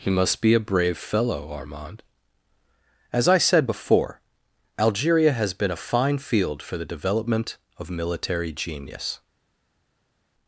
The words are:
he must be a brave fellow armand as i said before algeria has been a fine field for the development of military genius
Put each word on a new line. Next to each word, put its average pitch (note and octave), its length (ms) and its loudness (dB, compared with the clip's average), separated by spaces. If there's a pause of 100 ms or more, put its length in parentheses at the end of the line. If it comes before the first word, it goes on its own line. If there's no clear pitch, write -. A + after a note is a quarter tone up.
he - 80 0
must F#2 320 2
be A2+ 140 6
a A2 140 0
brave F2+ 280 2
fellow F#2 540 -2
armand D2 500 -10 (1120)
as B2 140 2
i F3+ 100 6
said D#3 300 2
before - 560 2 (560)
algeria C#3+ 560 4
has G#2+ 220 -2
been G2 160 -2
a E2+ 120 -6
fine C#3 360 0
field E2+ 420 0
for - 160 -8
the E2 80 -4
development G#2+ 720 -2 (220)
of E2 100 -8
military E2+ 640 -4
genius - 680 -8 (1300)